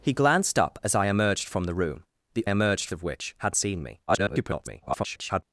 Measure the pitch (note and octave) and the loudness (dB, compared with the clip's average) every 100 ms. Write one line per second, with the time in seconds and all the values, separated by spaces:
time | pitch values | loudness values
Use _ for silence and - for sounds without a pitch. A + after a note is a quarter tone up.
0 | - C3 C#3+ F3 F#3+ - D#2 - - G#2+ | -2 4 4 4 2 2 0 0 -2 2
1 | G2 G2+ G#2 G2 - G2 F2+ E2+ E2+ C#2+ | 2 4 2 0 -2 -4 -2 0 -2 -2
2 | - _ _ A#2 G2+ G2+ G#2 F#2+ - E2+ | -14 _ _ -4 0 2 2 0 -4 -6
3 | E2+ C#2 - - G#2 - G#2 F#2 B1 A1 | -6 -6 -10 -4 -2 0 -2 -4 -8 -12
4 | - - G2 - - - - G#1+ - - | -2 0 2 -2 -2 -6 -6 -14 -8 -4
5 | G2+ - - F#2+ _ | -4 -8 -4 -4 _